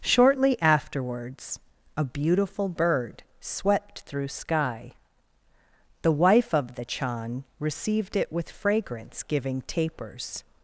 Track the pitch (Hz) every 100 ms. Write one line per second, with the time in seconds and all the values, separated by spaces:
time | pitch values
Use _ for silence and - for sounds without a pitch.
0 | - - 254 277 269 - 160 151 - 143
1 | 127 120 120 131 - - _ _ _ -
2 | 139 143 151 180 196 - 196 165 170 143
3 | 117 - - _ - - 196 202 - -
4 | - 143 139 - - 160 139 113 110 -
5 | _ _ _ _ _ _ _ _ _ _
6 | 165 147 180 226 - 156 123 - 123 -
7 | 131 117 113 123 139 _ 151 - - 214
8 | 190 202 - 180 165 - 202 214 214 117
9 | 113 - - 147 131 131 - - 160 -
10 | 110 120 - - - _